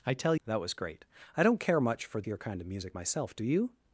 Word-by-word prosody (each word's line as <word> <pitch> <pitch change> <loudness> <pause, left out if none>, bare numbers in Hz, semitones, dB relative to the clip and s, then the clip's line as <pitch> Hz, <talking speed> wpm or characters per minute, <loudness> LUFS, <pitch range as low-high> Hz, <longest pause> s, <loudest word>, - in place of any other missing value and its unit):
I 125 - +3
tell 160 +5 +2
that 110 -1 0
was - - -2
great. - - -8 0.3
I - - +7
don't 225 0 +6
care 170 -4 +4
much 115 -4 +1
for 110 - -5
here 105 0 -5
kind 100 -5 -7
of 85 - -11
music 95 -1 -8
myself. 85 -1 -1
Do - - -6
you?" 190 - +2
115 Hz, 260 wpm, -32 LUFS, 100-160 Hz, 0.3 s, I